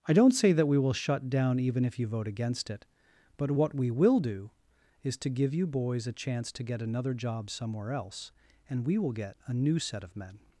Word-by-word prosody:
I 155 - +5
don't 250 +7 +9
say 230 -7 +6
that 160 -3 +4
we 140 0 +4
will 135 -1 +3
shut 135 -1 -1
down 130 -1 +2
even 125 0 +1
if 125 +1 -4
you 120 - -1
vote 110 0 -4
against 120 +4 -3
it, 105 -1 -10 0.5
but 145 0 -1
what 150 +1 +2
we 125 -3 0
will 210 - +6
do 105 - -5 0.5
is 130 -2 -3
to 140 - -4
give 135 +2 0
you 180 +4 +1
boys 125 -6 -2
a 120 - -4
chance 120 0 -5
to 130 - -9
get 120 -1 -5
another 125 +3 -3
job 115 -3 -5
somewhere 110 +2 -6
else 110 -9 -7 0.4
and 125 -2 -3
we 175 +8 +2
will 195 -11 0
get 105 -4 -8
a 125 - -5
new 145 +6 +2
set 105 -8 -5
of 90 -2 -17
men. 100 0 -13
125 Hz, 230 wpm, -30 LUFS, 115-140 Hz, 0.5 s, don't